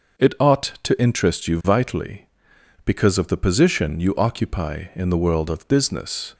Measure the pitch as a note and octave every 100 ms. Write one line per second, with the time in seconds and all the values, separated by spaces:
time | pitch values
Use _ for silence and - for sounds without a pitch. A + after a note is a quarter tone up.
0 | _ _ C3 - C#3+ C#3 - - - -
1 | B2 - F2+ - - E2 F#2 G#2+ B2 E2
2 | - G2+ _ _ _ _ _ _ - -
3 | G#2+ F#2 E2 F2 G2+ F#2 F3 - D#2 D#2+
4 | F2+ - A2+ - A#2 - D#2 D2+ F2 -
5 | F#2 E2+ F2 D#2+ D#2+ D#2+ - C#3 C3+ D2
6 | - - -